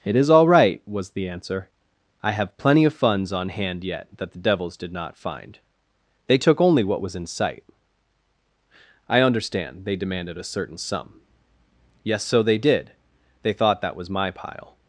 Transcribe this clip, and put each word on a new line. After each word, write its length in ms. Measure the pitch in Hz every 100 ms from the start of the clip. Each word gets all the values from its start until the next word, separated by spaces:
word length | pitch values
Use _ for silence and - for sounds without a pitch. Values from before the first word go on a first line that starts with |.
"It 120 | 101
is 140 | 117 143
all 180 | 160 165
right," 340 | 175 107 -
was 260 | - 104 92
the 160 | - 92
answer. 420 | 87 - 95 - _ _ _ _ _
"I 80 | 107
have 260 | 104 98 _
plenty 280 | 139 151
of 80 | 156
funds 380 | 151 120 101 95
on 180 | 95 92
hand 360 | 92 95 90
yet 240 | 92 82 - -
that 160 | 90
the 60 | 92
devils 380 | 107 95 87 -
did 160 | 90
not 260 | 87 82 -
find. 400 | 90 76 - - _ _ _ _ _ _ -
They 120 | 131
took 220 | 165 151
only 240 | 180 151
what 180 | 98 101
was 140 | 92 92
in 100 | 85
sight." 380 | - 98 60 _ _ _ _ _ _ _ _ _ _ _ _ _ _ _
"I 120 | 117
understand 640 | 131 113 - 101 76 85
they 120 | 95 98
demanded 420 | 95 92 85 85
a 60 |
certain 340 | 87 104 90 85
sum." 420 | - 95 - - _ _ _ _ _ _ _ _
"Yes, 200 | 110 107
so 180 | - 120
they 160 | 110 110
did. 340 | 139 107 - _ _ _ _ _
They 100 | 110
thought 300 | 101 110 98
that 140 | 90 -
was 140 | 87
my 200 | 95 95
pile. 480 | - - - - _